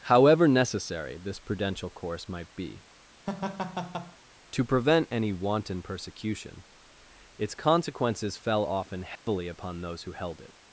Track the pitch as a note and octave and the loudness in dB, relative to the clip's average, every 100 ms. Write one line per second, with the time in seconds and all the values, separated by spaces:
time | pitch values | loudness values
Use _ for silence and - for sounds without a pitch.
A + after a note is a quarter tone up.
0 | - B2 C#3 D#3+ E3 B2+ B2 G2+ - E2+ | 8 8 10 10 8 6 4 0 -4 -6
1 | C#2 D2 F#2+ - - G2 G2 F#2+ F#2 - | -6 -8 -8 -10 -6 -2 -2 -2 -8 -8
2 | F2 E2+ - F2+ E2+ - E2+ - - - | -8 -8 -8 -10 -10 -10 -10 -10 -20 -20
3 | - - - G3+ G3 - F3+ F#3 E3+ E3+ | -20 -12 -10 -6 -8 -6 -8 -6 -8 -10
4 | - - - - - - A#2+ B2+ B2 E3 | -12 -20 -20 -20 -8 -4 0 2 4 4
5 | D#3+ A#2+ A2 F#2 G2 G#2+ - F#2 - F#2+ | 2 -2 -2 -2 -2 -2 -2 -8 -8 -10
6 | - - G#2+ G#2 - F2 - - - - | -10 -8 -6 -6 -8 -16 -20 -20 -20 -20
7 | - - - - G#2 - D3+ E3+ E3+ - | -20 -20 -20 -6 -6 0 4 4 2 -2
8 | A#2+ A2 G#2 - - G#2+ D#2 F#2+ F#2 F#2 | 0 0 -4 -4 -2 0 0 -2 -4 -10
9 | F2 - - G2 F2 E2 F#2 F2 F2 E2+ | -10 -8 -4 -2 -4 -8 -8 -8 -8 -8
10 | - F2 F2+ D#2+ - - - | -10 -8 -10 -10 -16 -20 -20